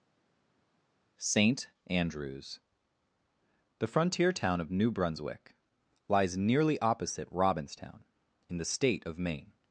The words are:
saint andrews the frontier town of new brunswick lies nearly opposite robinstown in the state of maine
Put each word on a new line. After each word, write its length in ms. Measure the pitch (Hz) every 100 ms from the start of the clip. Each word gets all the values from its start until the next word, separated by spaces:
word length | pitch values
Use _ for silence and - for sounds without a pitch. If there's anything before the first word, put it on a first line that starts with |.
| _ _ _ _ _ _ _ _ _ _ _ _
saint 520 | - 110 104 143 - _ -
andrews 720 | 90 85 73 69 67 - - _ _ _ _ _ _ _ _ _ _ _ _
the 80 | 113
frontier 460 | 156 175 - 175
town 280 | 180 92 90
of 100 | 80
new 200 | 92 113
brunswick 640 | 98 87 78 71 - - _ _ _ _ _ -
lies 280 | 98 98 90
nearly 420 | 101 131 156 147
opposite 500 | 113 117 87 - -
robinstown 720 | 85 95 82 71 - - - - _ _ _ _
in 80 | 87
the 80 | 80
state 400 | - 135 92 85
of 120 | 80
maine 340 | 87 73 - _ _